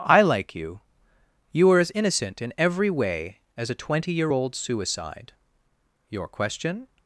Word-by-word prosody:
I - - +10
like 160 - +1
you. 80 +4 -10 0.7
You 180 +4 +6
are 180 - +7
as 175 +1 +2
innocent 190 - -1
in 120 0 -7
every 175 +5 +2
way 95 - -3 0.2
as 115 -1 -5
a 125 - -3
twenty 160 +6 -3
year 160 -3 +1
old 130 -1 -1
suicide. 110 -7 -5 0.8
Your - - -7
question?" 205 +11 -5
155 Hz, 155 wpm, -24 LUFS, 115-180 Hz, 0.8 s, I